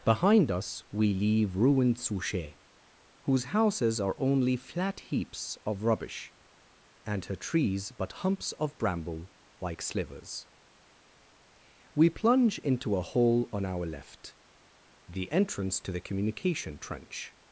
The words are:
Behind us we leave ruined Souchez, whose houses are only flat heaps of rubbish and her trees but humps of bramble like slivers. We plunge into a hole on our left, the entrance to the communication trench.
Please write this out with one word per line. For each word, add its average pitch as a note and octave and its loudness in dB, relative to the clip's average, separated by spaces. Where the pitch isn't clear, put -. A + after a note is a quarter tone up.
Behind F3 4
us F#2+ -4
we G#2 2
leave G#2 2
ruined B2+ 4
Souchez, F2+ -4
whose C3 2
houses D#3 2
are G2 0
only C3 2
flat F#3 -4
heaps - -4
of G#2 -4
rubbish - -2
and G#2 -2
her G2+ -6
trees G2+ -2
but - -6
humps - -4
of - -6
bramble E2+ -4
like F#2 -6
slivers. C#2+ -8
We E3 6
plunge A#3+ 2
into B2 0
a F2+ 0
hole A#2+ 2
on G2+ -2
our F2+ -4
left, - -12
the F#2 -6
entrance D3 -2
to - -8
the F2 -4
communication F#2+ -4
trench. - -12